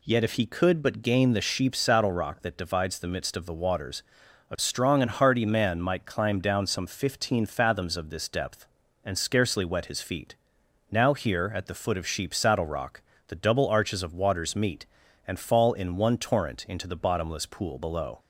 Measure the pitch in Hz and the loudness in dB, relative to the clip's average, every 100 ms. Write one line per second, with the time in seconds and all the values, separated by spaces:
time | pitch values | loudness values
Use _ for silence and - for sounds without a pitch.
0 | - 117 110 - 110 - 175 170 143 107 | 2 2 2 0 -4 4 4 4 0 0
1 | 117 127 127 107 - - 131 - - 113 | 2 4 6 4 0 0 0 0 4 4
2 | 104 87 73 80 90 - 87 92 95 - | 4 0 -4 -6 -10 -8 -2 0 0 -4
3 | 87 92 - 92 87 82 90 87 67 - | -4 -4 -4 -8 -8 -4 -2 -2 -4 -12
4 | _ _ - - _ - - - 127 143 | _ _ -20 -20 _ -6 -4 0 2 4
5 | 123 - 135 123 107 110 101 85 90 92 | 2 4 4 6 2 2 2 0 -2 -4
6 | - - 107 98 101 101 98 - 90 - | -6 -2 0 2 0 0 0 -4 -6 -4
7 | 139 - - 120 107 - 113 101 87 85 | -4 -4 -2 0 0 2 2 2 -4 -6
8 | 78 78 - 85 67 - - _ _ _ | -8 -8 -6 -4 -6 -10 -20 _ _ _
9 | - 98 - 127 123 - 87 90 - - | -8 -4 2 4 4 0 0 -2 -4 -10
10 | - 87 - - _ _ _ _ _ 104 | -6 -8 -8 -20 _ _ _ _ _ 4
11 | 131 143 113 90 98 98 90 90 - 92 | 4 4 0 0 -2 -4 -8 -8 -2 -2
12 | 87 - 92 - 113 104 80 71 65 - | -2 -4 -4 0 2 2 0 -4 -8 -14
13 | _ _ _ 82 107 120 123 107 104 98 | _ _ _ -2 2 2 4 2 2 -4
14 | 87 85 98 90 80 101 104 76 - _ | -6 0 0 2 -2 -2 -2 -4 -16 _
15 | _ _ - 98 - 117 117 107 90 87 | _ _ -8 -8 2 4 4 2 -4 0
16 | 113 120 - 113 78 62 - 90 87 87 | 2 0 0 0 0 -8 -10 -8 -8 -4
17 | 95 87 80 78 - - 90 65 82 82 | 0 0 -2 -6 -10 -6 -6 -6 -6 -4
18 | 69 - | -6 -10